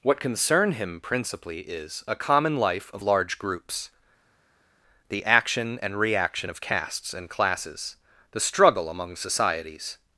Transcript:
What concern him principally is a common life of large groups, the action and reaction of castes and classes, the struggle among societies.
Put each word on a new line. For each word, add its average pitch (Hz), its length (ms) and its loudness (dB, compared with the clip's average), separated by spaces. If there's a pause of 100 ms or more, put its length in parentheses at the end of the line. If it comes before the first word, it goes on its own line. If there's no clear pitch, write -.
What 135 180 4
concern 156 540 2
him 90 280 -6
principally 87 580 -6
is 80 480 -10
a 110 80 -2
common 151 420 2
life 98 360 0
of 101 100 -10
large 98 380 2
groups, - 500 -6 (1200)
the 101 140 -4
action 117 560 4
and 101 180 -4
reaction 101 520 0
of 85 140 -10
castes - 520 -4
and 90 160 -12
classes, - 680 -2 (340)
the 113 80 -6
struggle 101 480 4
among 87 300 -8
societies. 82 800 -2 (200)